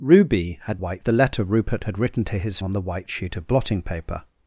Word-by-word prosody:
Ruby 130 - +6
had 105 -3 -6
white 90 0 -7
the 120 - +2
letter 125 -3 +4
Rupert 105 0 0
had 105 -3 -6
written 120 -2 0
to 105 - -4
his 95 -1 +2
on 95 0 -4
the 100 - -1
white 90 0 -7
sheet 90 -2 -5
of 80 - -10
blotting 115 -8 +1
paper. 85 -3 -8
100 Hz, 230 wpm, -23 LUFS, 90-115 Hz, -, Ruby